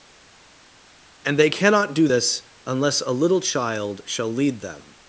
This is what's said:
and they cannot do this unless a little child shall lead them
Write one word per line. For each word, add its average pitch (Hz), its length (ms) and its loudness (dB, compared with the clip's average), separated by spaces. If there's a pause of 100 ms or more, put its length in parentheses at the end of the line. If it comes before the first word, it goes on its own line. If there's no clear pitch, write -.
(1300)
and 143 120 2
they 151 120 6
cannot 196 460 2
do 160 140 4
this 123 380 0 (220)
unless 135 360 -2
a 131 100 -4
little 170 300 0
child 107 640 -4
shall 113 260 -6
lead 127 300 -2
them 78 340 -16 (120)